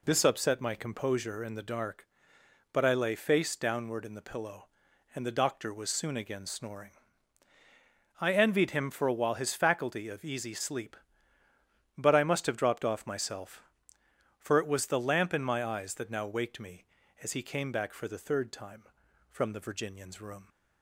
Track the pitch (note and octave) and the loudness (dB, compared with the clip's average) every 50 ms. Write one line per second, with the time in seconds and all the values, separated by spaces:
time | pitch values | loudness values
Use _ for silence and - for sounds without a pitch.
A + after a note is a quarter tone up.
0 | _ - D#3 - - C#3+ A#2+ - - D3 C3 - B2+ A#2 G#2+ - - A#2 G#2+ - | _ 2 2 6 6 6 4 6 2 0 0 2 -2 -4 -4 -4 -8 -8 -6 -2
1 | - C3+ B2+ B2 A2 A#2 G2+ G#2+ A#2 A2+ A2 G#2+ G#2 G#2 A#2+ A#2 A2+ G#2 - - | 0 0 0 0 0 -4 -6 -6 -8 -8 -8 -8 -8 -6 -6 -4 -4 -6 -8 -12
2 | - _ _ _ _ _ _ - _ _ _ _ _ _ - C#3 B2+ C3 B2+ B2+ | -20 _ _ _ _ _ _ -20 _ _ _ _ _ _ 0 4 6 6 6 4
3 | A#2+ A2+ A2 - - - D3+ D3+ E3 - - - - A#2 A#2 A#2+ A#2 A2+ A2+ A2+ | 2 0 0 -2 4 4 4 4 4 0 -4 -2 0 0 0 0 -4 -4 -6 -6
4 | G#2+ A2 G#2+ G#2 - - - B2 A2 G#2+ G2 - - _ _ _ _ _ _ _ | -6 -8 -12 -12 -12 -8 -8 -8 -8 -8 -12 -16 -18 _ _ _ _ _ _ _
5 | _ _ - C#3 B2 B2 A#2 C3+ C3 C3+ - _ - A2 G2+ G#2+ G#2+ G2 - - | _ _ -8 -6 -4 -2 2 2 2 2 0 _ -8 -8 -8 -6 -6 -4 -4 -4
6 | - D#3 C#3 A#2 G#2 - G#2 G2 G2 F#2+ - - B2+ G#2+ G#2 G2 G2+ G2+ _ _ | -4 -2 -4 -4 -4 -6 -10 -10 -8 -10 -10 -10 -10 -10 -12 -12 -14 -16 _ _
7 | _ _ _ _ _ _ _ _ _ _ _ _ _ _ - - _ _ _ _ | _ _ _ _ _ _ _ _ _ _ _ _ _ _ -20 -20 _ _ _ _
8 | _ _ _ - E3+ F3 F#3+ G3+ G#3+ A3 F#3+ G3 F3 - - D3+ C#3 C#3 - - | _ _ _ -2 0 2 6 6 6 6 6 4 4 4 4 0 -2 -2 -2 0
9 | C#3+ C3 B2 A2+ A#2 A2+ A#2 A#2 C3 A#2+ - - F3 D#3+ E3+ - C#3 A#2+ - A2+ | 2 2 2 2 2 0 2 0 -2 -4 0 4 4 4 4 2 0 -6 -6 -6
10 | G#2 A2 G2+ G2+ - D#3 C3+ B2 A2+ A#2 A2 - - - D3+ B2 A2 - - - | -8 -8 -10 -10 -8 -8 -6 -6 -6 -8 -6 -6 -6 -4 -4 -6 -6 -8 -16 -20
11 | _ _ _ _ _ _ _ _ _ _ _ _ _ _ _ _ _ _ _ - | _ _ _ _ _ _ _ _ _ _ _ _ _ _ _ _ _ _ _ 4
12 | B2+ D3 D3 D3 D3 D#3+ F3 E3 - - A#2+ - C3+ B2 A#2 - - A#2 A2 G#2 | 6 8 8 8 6 6 2 2 2 -2 0 4 4 4 4 4 0 0 0 0
13 | - A2 G2+ G2 - - G#2 F#2+ F#2 - - - - _ _ _ _ - _ _ | -4 -8 -6 -4 -4 -6 -6 -8 -10 -12 -16 -20 -20 _ _ _ _ -20 _ _
14 | _ _ _ _ _ _ _ _ _ - D3 D3+ E3 D3+ D3 C3+ - - D3 B2+ | _ _ _ _ _ _ _ _ _ 4 4 4 6 4 0 0 2 0 0 0
15 | A#2+ C3+ D3 E3+ F3+ F3 - D3+ C3+ B2+ A#2+ A#2+ A#2+ A2+ A2 G#2 F#2+ F#2+ - - | 2 2 4 4 2 2 0 -2 0 0 0 0 0 -2 -4 -4 -6 -8 -8 -8
16 | A#2 G#2+ A2+ G#2+ G#2+ G#2 G#2 A#2 A#2+ A#2 - - G#2+ F#2 F2+ F#2 _ _ _ _ | -6 -4 -4 -4 -4 -2 -2 -2 -2 -2 -6 -14 -14 -14 -14 -18 _ _ _ _
17 | _ _ _ _ - A2 - C3+ A#2 - - C#3 C#3 C3+ A#2+ A2+ G#2 G2+ - - | _ _ _ _ -10 -6 -6 -6 -6 -4 -4 -4 -4 -2 -2 -2 -4 -4 -6 -10
18 | - G#2 G#2 F#2+ - - D3 C#3 B2+ A2 - - G#2+ G2+ G#2 A2 _ - _ _ | -8 -8 -8 -10 -4 -2 0 0 0 -4 -8 -14 -14 -16 -16 -20 _ -20 _ _
19 | _ _ _ _ _ _ _ - C3 A2 G#2+ G#2+ - A2+ G#2 - A2+ G2+ F#2+ F#2+ | _ _ _ _ _ _ _ -4 -2 -2 -2 -8 -8 -8 -6 -6 -8 -8 -8 -14
20 | F#2+ F#2 F#2+ - G#2+ G#2 G2+ G2+ G2 - _ _ _ _ _ _ | -16 -16 -14 -14 -12 -12 -12 -14 -16 -20 _ _ _ _ _ _